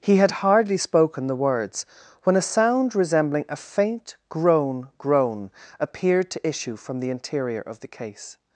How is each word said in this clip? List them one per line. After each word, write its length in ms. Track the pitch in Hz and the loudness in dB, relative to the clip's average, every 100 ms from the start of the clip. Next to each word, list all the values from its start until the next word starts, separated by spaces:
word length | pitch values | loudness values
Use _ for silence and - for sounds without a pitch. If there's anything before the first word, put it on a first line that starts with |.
He 160 | - 196 | 4 4
had 240 | 196 - | 4 2
hardly 360 | 196 208 208 190 | 4 4 2 -4
spoken 500 | - 165 160 151 131 | 2 4 4 0 -6
the 80 | |
words, 500 | 131 139 123 101 - - - - _ | -2 0 0 -4 -8 -14 -20 -20 _
when 120 | - | 0
a 60 | 190 | 2
sound 540 | - - 226 254 262 | 2 0 2 2 0
resembling 500 | 208 170 160 151 147 - | 0 0 2 2 -2 -6
a 80 | |
faint 640 | 151 - - 208 233 - - _ | -12 -6 -2 -2 -2 -12 -20 _
groan 600 | 156 170 160 139 127 127 _ | 0 4 4 2 -6 -10 _
groan, 540 | 139 143 127 107 98 _ - - | 2 2 2 -4 -10 _ -20 -8
appeared 520 | 147 - 185 180 180 | -8 -2 0 0 -2
to 160 | - 160 | -6 -6
issue 280 | 139 - | -6 -8
from 240 | 110 - 127 | -10 -8 -6
the 120 | 127 | -6
interior 500 | 127 - 143 127 110 | -6 -6 -6 -4 -6
of 200 | - 110 | -8 -14
the 60 | - | -16
case. 500 | - 113 101 - - _ | -12 -14 -14 -20 -20 _